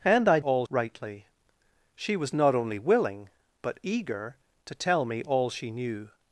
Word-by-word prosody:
And 220 +4 +6
I 160 - +8
all 130 -4 +1
rightly. 110 -4 -4 0.7
She 210 - -2
was 145 -7 -4
not 145 -3 +5
only 115 -4 -2
willing, 100 0 +2 0.3
but - - -6
eager, 160 - -5 0.3
to - - -12
tell 175 -5 +2
me 115 0 -5
all 130 -3 +1
she 120 0 -7
knew. 110 -3 -7
125 Hz, 160 wpm, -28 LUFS, 110-150 Hz, 0.7 s, I